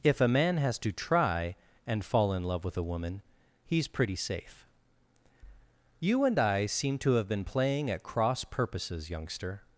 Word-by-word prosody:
If 150 -2 +5
a 125 - +6
man 155 +8 +4
has 135 -7 +1
to 110 - -2
try 90 - +1 0.3
and 110 -3 -2
fall 105 -1 +3
in 90 -1 -3
love 90 -1 -3
with 90 -1 -6
a 90 - -1
woman, 85 +3 -5 0.4
he's 165 -4 0
pretty 115 -8 0
safe. - - -6 1.3
You 235 +11 +3
and 260 -4 +4
I 100 -1 +3
seem 135 +7 0
to 135 0 +3
have 115 -4 +2
been 100 -3 -2
playing 135 - 0
at - - -4
cross 115 +2 0
purposes, 80 -1 -4
youngster. 90 +4 -7
110 Hz, 170 wpm, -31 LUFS, 90-140 Hz, 1.3 s, a